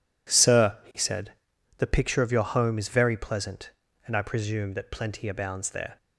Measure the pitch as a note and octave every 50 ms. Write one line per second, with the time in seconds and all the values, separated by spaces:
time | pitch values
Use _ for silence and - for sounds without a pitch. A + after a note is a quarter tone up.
0 | _ _ _ _ _ - - - - B2 A#2+ A#2+ A2 G2+ - - - - _ -
1 | - - - G2 G2+ - - _ _ _ _ _ _ _ _ _ - - - -
2 | C3 - - C#3 B2+ A2+ B2 A#2 G#2 - - C3 A#2+ A#2 A2+ G#2+ G2+ - - B2
3 | A#2+ A#2+ A2+ G#2+ - - A2+ G#2 - G#2 F#2+ - - - _ _ _ _ _ _
4 | _ - A2+ G#2 G#2 - - A2+ G#2 G#2 A2 G#2+ G2+ G2 F#2+ G#2 - _ - -
5 | A#2 A2 G2+ - - G#2+ F#2 G2 G2 F#2+ F#2+ F#2+ F#2 - - F#2+ - - - _
6 | _ _ _